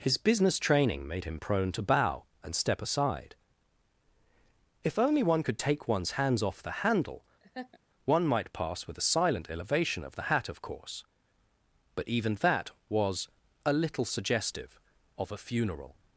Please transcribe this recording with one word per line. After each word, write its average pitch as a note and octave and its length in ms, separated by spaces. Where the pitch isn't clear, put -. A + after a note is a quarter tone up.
His - 160
business G3 400
training A2 500
made F2 180
him D#2+ 140
prone F#2+ 360
to A2+ 80
bow A2 420
and - 140
step - 260
aside. A2 540
If D#3+ 160
only C#4 240
one E3 220
could B2 180
take - 300
one's F#2+ 320
hands C3 220
off G2 200
the - 220
handle, G3 400
one E3 200
might A#2 280
pass E2+ 340
with D#2+ 100
a - 40
silent D#3+ 480
elevation F#2 560
of - 100
the A2 60
hat, C3 160
of - 140
course. - 420
But - 120
even A2 280
that D3 360
was G#2 400
a D3 80
little D3+ 320
suggestive - 760
of - 160
a - 40
funeral. E2+ 600